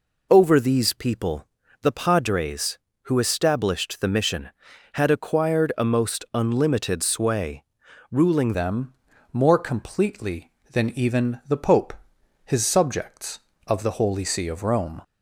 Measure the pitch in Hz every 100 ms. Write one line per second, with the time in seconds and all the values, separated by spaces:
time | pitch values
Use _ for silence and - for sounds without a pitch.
0 | _ _ _ 190 165 151 123 131 110 -
1 | 123 113 92 76 - _ _ _ 143 -
2 | - 175 110 95 76 73 - - _ _
3 | - 127 117 - 160 147 104 87 - -
4 | 98 104 - 80 69 _ - - _ -
5 | 147 147 - 156 160 160 160 - 117 117
6 | 113 - - 120 117 120 156 120 - 87
7 | - - 113 110 80 73 _ _ _ -
8 | _ 123 175 156 123 92 87 107 131 _
9 | _ _ _ 123 143 170 - 117 - -
10 | 202 - 107 85 _ _ _ 123 113 -
11 | 123 123 123 120 - 143 - 143 - -
12 | - _ _ _ - 127 110 190 156 -
13 | - _ - - _ _ - 104 107 -
14 | 107 98 95 - 85 82 98 117 85 80
15 | - _